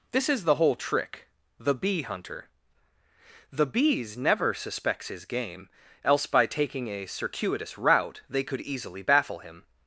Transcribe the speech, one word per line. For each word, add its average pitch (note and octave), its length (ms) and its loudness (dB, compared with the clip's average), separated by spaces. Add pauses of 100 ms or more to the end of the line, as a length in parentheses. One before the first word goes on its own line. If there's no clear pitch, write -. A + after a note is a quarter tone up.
This C4 180 2
is C4 160 0
the D#3+ 120 6
whole D3 200 6
trick - 520 -4 (320)
the C3+ 160 2
bee F3+ 260 0
hunter. F#2 460 -8 (1040)
The C#3 160 2
bees C3 500 0
never D3 360 2
suspects - 560 -4
his F#2 180 -10
game, F#2+ 420 -6 (360)
else C#3+ 220 4
by B2 200 4
taking C3 420 -2
a G2+ 180 -4
circuitous A#2 680 -4
route A2 540 2
they C3+ 140 -2
could C3+ 180 -4
easily G#2 400 -8
baffle C#3 380 2
him. E2+ 240 -14 (220)